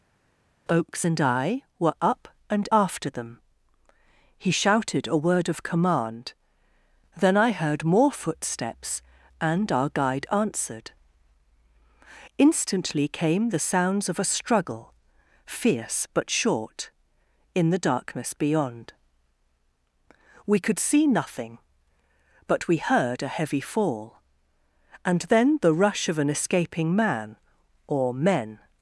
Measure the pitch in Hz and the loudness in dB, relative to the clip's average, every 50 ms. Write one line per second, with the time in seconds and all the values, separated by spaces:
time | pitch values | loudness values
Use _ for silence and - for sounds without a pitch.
0 | _ _ _ _ _ _ _ _ _ _ _ _ _ - 165 165 160 _ - - | _ _ _ _ _ _ _ _ _ _ _ _ _ 0 0 0 0 _ -6 -2
1 | - 170 165 156 156 131 123 127 131 165 233 269 _ _ _ _ 180 160 - _ | -2 -2 0 2 2 2 2 2 0 -2 -4 -4 _ _ _ _ 0 0 0 _
2 | 165 185 349 _ _ - _ _ _ _ 208 202 202 - 220 214 202 170 - - | 0 0 0 _ _ -20 _ _ _ _ -2 -2 0 2 4 4 4 2 -2 -8
3 | - 196 - 127 117 117 117 _ _ _ _ _ _ _ _ _ _ _ _ _ | -8 -8 -8 -8 -12 -12 -16 _ _ _ _ _ _ _ _ _ _ _ _ _
4 | _ _ _ _ _ _ _ _ - 190 165 - - 202 208 226 214 - - 143 | _ _ _ _ _ _ _ _ -2 -2 0 2 2 4 2 2 0 -2 -4 -4
5 | - 110 160 156 143 175 180 180 170 - 160 - - - - 170 175 185 170 135 | -2 0 -2 0 2 2 2 2 0 -2 -4 -6 -6 -2 0 0 2 2 2 0
6 | 113 113 113 117 120 - - _ _ _ _ _ _ _ _ _ _ _ _ _ | -2 -4 -8 -12 -16 -18 -20 _ _ _ _ _ _ _ _ _ _ _ _ _
7 | _ _ _ - - 185 190 208 220 247 202 175 165 151 151 147 156 160 170 139 | _ _ _ 0 2 4 4 4 2 2 0 -2 -2 -2 -2 0 0 2 4 6
8 | 269 294 - - - 165 156 - - - - - 127 117 - _ - - - - | 4 4 2 -2 -6 -6 -6 -6 -8 -8 -6 -6 -6 -8 -8 _ -10 -10 -10 -10
9 | _ - - _ _ _ _ _ 165 160 165 180 214 - 160 127 135 147 _ 156 | _ -20 -20 _ _ _ _ _ -2 0 0 0 0 0 0 0 0 0 _ 0
10 | 139 131 131 139 - - - 202 220 202 - - - - 117 113 - - _ _ | 0 0 0 -2 -4 -2 0 0 0 -2 -4 -6 -8 -8 -10 -14 -16 -20 _ _
11 | _ _ _ _ _ _ _ _ _ _ _ _ _ _ _ _ _ _ _ _ | _ _ _ _ _ _ _ _ _ _ _ _ _ _ _ _ _ _ _ _
12 | - - - - - - _ - 277 302 330 - - - 202 185 170 - - 151 | -20 -20 -20 -20 -20 -20 _ 4 6 6 6 4 -2 -2 -2 -2 -2 -2 0 0
13 | 143 147 - - 180 160 160 196 226 233 208 - - - - 185 180 185 196 202 | -2 -2 -2 -2 0 2 2 2 2 0 0 -2 -2 0 0 2 2 2 0 -2
14 | 190 - 170 - 190 - - - - - 240 208 175 - 117 110 113 - _ _ | -2 -2 -4 -2 -2 -2 -4 -4 0 2 2 2 2 -2 -8 -10 -12 -20 _ _
15 | _ _ _ _ _ _ _ _ _ - - - - 240 151 113 110 - - - | _ _ _ _ _ _ _ _ _ -14 -14 0 2 2 2 2 -2 -6 -6 -6
16 | - _ _ 175 - - - - - 233 160 113 110 - _ - - - _ _ | -6 _ _ -4 -2 -2 -4 -2 0 0 0 0 -4 -8 _ -16 -16 -16 _ _
17 | _ _ _ _ _ _ _ _ _ _ _ 180 170 165 180 180 - 170 127 123 | _ _ _ _ _ _ _ _ _ _ _ 2 2 2 2 2 2 0 0 0
18 | - - - 131 120 - - _ 151 147 151 160 143 127 117 117 113 - _ _ | -4 -8 -12 -10 -10 -10 -6 _ -2 0 0 0 0 -2 -6 -12 -18 -20 _ _
19 | _ _ _ _ _ _ _ _ _ _ _ _ _ _ _ _ _ _ _ _ | _ _ _ _ _ _ _ _ _ _ _ _ _ _ _ _ _ _ _ _
20 | _ _ - _ _ _ _ - - - 208 202 - - 208 - - - - 294 | _ _ -20 _ _ _ _ -12 0 0 0 2 2 0 -2 -2 0 2 2 4
21 | 311 294 233 165 139 - - - 117 113 117 - _ _ _ _ _ _ _ _ | 4 4 4 2 0 -2 -10 -10 -10 -12 -14 -20 _ _ _ _ _ _ _ _
22 | _ _ _ _ _ _ _ _ _ - - - - - 170 151 - - 269 226 | _ _ _ _ _ _ _ _ _ -2 -2 -2 2 0 0 0 2 0 0 0
23 | 143 120 123 - 139 135 - - 160 - - 139 - - - 220 214 170 120 107 | 0 0 -4 -6 -6 -8 -4 -6 -4 -2 -2 -4 -4 -4 -4 -2 -2 -2 -2 -4
24 | 110 113 - _ _ _ _ _ _ _ _ _ _ _ _ _ _ _ - - | -10 -14 -20 _ _ _ _ _ _ _ _ _ _ _ _ _ _ _ -20 -6
25 | _ 185 180 170 - - - 226 240 277 311 294 - 170 156 165 202 208 196 - | _ -2 0 0 2 2 4 4 6 4 2 4 4 2 4 4 2 2 2 -2
26 | - - 170 156 143 143 147 - - - - 180 170 - - 165 160 160 180 208 | -4 -4 -2 0 0 0 0 -2 -2 0 0 0 0 -2 -4 -4 -2 0 2 2
27 | 226 208 139 113 107 107 107 _ _ _ _ _ _ _ _ _ _ - 147 139 | 2 0 -2 -4 -6 -10 -16 _ _ _ _ _ _ _ _ _ _ -4 -2 0
28 | 131 123 120 131 151 196 190 143 110 107 110 107 _ _ _ _ | 0 -2 -2 0 2 2 2 2 -2 -6 -12 -18 _ _ _ _